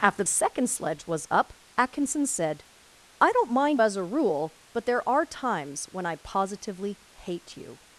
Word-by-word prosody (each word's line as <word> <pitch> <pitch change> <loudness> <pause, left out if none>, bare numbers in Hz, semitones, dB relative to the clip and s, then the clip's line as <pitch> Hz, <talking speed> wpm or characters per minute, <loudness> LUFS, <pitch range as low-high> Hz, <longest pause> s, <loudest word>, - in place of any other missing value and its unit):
After 200 0 +5
second 250 +8 +3
sledge 160 -7 -2
was 160 -2 -4
up - - +3 0.2
Atkinson 280 +3 +2
said: 160 - -1 0.6
'I - - +9
don't 480 - +2
mind 280 -1 +4
as 215 -3 +4
a 190 - -2
rule, 165 - 0 0.2
but 235 -1 -3
there 245 0 +1
are 285 +7 +4
times 165 - -4
when 185 -1 -7
I 170 -1 -2
positively 195 +3 -4
hate 175 -3 -10
you.'" - - -16
205 Hz, 165 wpm, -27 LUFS, 170-255 Hz, 0.6 s, I